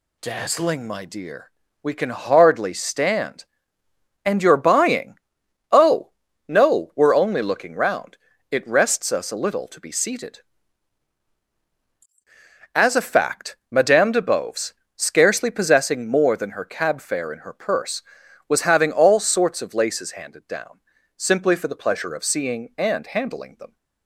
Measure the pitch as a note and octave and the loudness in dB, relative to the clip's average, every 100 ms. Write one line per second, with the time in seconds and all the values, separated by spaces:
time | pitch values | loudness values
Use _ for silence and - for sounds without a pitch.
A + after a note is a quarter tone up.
0 | _ _ A#2+ B2 B2 - E3+ D3+ A#2 G2+ | _ _ -10 -10 -8 -4 -4 -4 -8 -10
1 | F2+ G2+ F2 C2+ - _ _ _ D3 D3 | -12 -14 -12 -14 -20 _ _ _ -10 -6
2 | C3 A2 A#2 D3 E3 A#2+ G2 F2+ - - | -8 -8 4 8 8 6 -6 -6 -8 -2
3 | D#3 G#3+ E2+ - - _ _ _ _ _ | -2 -2 -6 -12 -20 _ _ _ _ _
4 | _ _ G3+ G3+ F3+ C#3+ D#3+ A#3 E4+ A#2+ | _ _ -4 0 4 4 6 4 4 0
5 | - _ _ _ _ _ _ C4+ D#4+ D#3 | -4 _ _ _ _ _ _ 4 6 2
6 | - _ _ _ - E3+ D4 A2 E2 - | -4 _ _ _ 0 4 4 2 -4 2
7 | D3 B2+ G3+ E3+ G2+ F#2+ E2+ E2 D#3 D#3+ | 4 4 2 -2 -4 -6 -8 -4 -4 -4
8 | - _ _ _ _ C3+ A#2+ B2 A3 - | -12 _ _ _ _ -6 0 0 2 -2
9 | - F#2+ - G#2+ C#3 F2 - - E2 - | -4 -6 -6 -6 -6 -6 -10 -18 -12 -8
10 | - B3 - - _ _ _ _ _ _ | -8 -8 -14 -18 _ _ _ _ _ _
11 | _ _ _ _ _ _ _ _ _ _ | _ _ _ _ _ _ _ _ _ _
12 | _ _ _ _ _ _ - D#3 A#3 B3 | _ _ _ _ _ _ -6 0 2 0
13 | - - C#2 - - - _ B2 B2+ C#3+ | 0 0 0 -8 -16 -20 _ 0 4 4
14 | G#3 A#3 - F#2+ B1 - - _ _ - | 4 0 0 -2 -2 -10 -12 _ _ -8
15 | - D#3+ F3 G#3 A#3+ A3 E3 C#3 - C3 | -2 4 4 4 -4 -4 2 2 2 -6
16 | A2+ C#3 C#3+ G#2+ G2+ G2+ F#2 - D#3+ C#3 | -2 2 2 0 -6 -10 -14 -4 -4 -4
17 | - F#2 E2 D#2 F#2+ - - F#3 - - | -6 -6 -6 -10 -14 -12 -4 -4 -4 -12
18 | _ - _ _ _ D3 F3 E3 D#3 - | _ -20 _ _ _ 0 4 4 2 4
19 | E3+ G#3+ - F#3+ F3+ - G#2+ A2 A2+ - | 4 4 0 0 0 -2 -6 -2 -2 -2
20 | F2+ G2 D2+ D2 _ D#2+ - _ _ _ | -12 -14 -18 -20 _ -14 -14 _ _ _
21 | _ _ - F#3 F#3 F3 D3 C3+ A2+ G2 | _ _ -2 0 0 -2 -4 -4 -4 -4
22 | F2+ D2+ - D3+ C3+ A#2 A#2+ - G3+ F3+ | -6 -8 -6 -4 -4 -8 -10 -6 -4 -4
23 | - G#3 C4 C#2+ C2 _ - _ _ _ | -6 -8 -6 -12 -16 _ -20 _ _ _